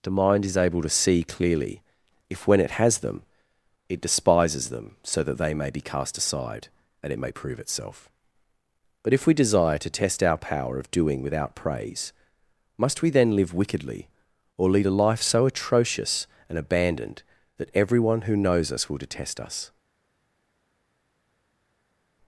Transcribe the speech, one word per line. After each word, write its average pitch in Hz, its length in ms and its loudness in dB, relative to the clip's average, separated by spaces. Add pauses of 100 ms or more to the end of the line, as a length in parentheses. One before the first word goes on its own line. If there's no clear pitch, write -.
The 95 80 -6
mind 98 340 4
is 95 120 -2
able 87 240 2
to 78 80 -4
see 87 340 2
clearly 82 600 -2 (440)
if, - 200 -6
when 101 120 8
it 78 120 2
has 113 280 2
them, 50 220 -8 (680)
it 90 140 -6
despises 85 680 2
them 57 340 -12
so - 180 -2
that 69 160 -2
they 78 160 -2
may 73 160 -4
be 71 120 -8
cast - 360 -6
aside 57 520 -6 (340)
and 73 100 -6
it 57 60 -6
may 62 120 -8
prove - 280 -10
itself. - 500 -10 (920)
But 113 100 4
if 131 140 2
we 165 80 6
desire 101 420 4
to - 140 -6
test - 320 -2
our 82 140 4
power 65 420 -6
of 65 100 -12
doing 76 320 0
without 71 340 -4
praise, 58 580 -8 (640)
must 123 240 0
we 160 80 2
then 120 240 4
live 92 180 2
wickedly 69 540 -4 (500)
or 92 140 2
lead 98 160 4
a 98 60 2
life 104 320 2
so 117 220 2
atrocious - 800 -2 (200)
and 82 100 -8
abandoned 80 680 -2 (340)
that - 160 -8
everyone 113 480 2
who 104 160 -2
knows 87 340 2
us 60 180 -6
will 71 80 -6
detest - 440 -10
us? - 300 -14 (2500)